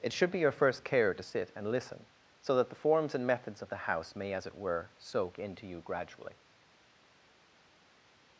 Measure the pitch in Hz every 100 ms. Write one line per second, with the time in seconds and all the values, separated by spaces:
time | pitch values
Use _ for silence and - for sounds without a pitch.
0 | 117 - 180 185 151 - 139 120 - 135
1 | 104 90 92 - 92 107 104 123 - -
2 | 117 _ _ _ - 127 120 - 151 160
3 | 151 135 123 120 - 104 104 101 - 85
4 | 82 101 98 95 - 82 98 85 90 -
5 | - 117 92 87 101 90 98 87 - 87
6 | 85 - - - _ _ _ _ _ _
7 | _ _ _ _ _ _ _ _ _ _
8 | _ _ _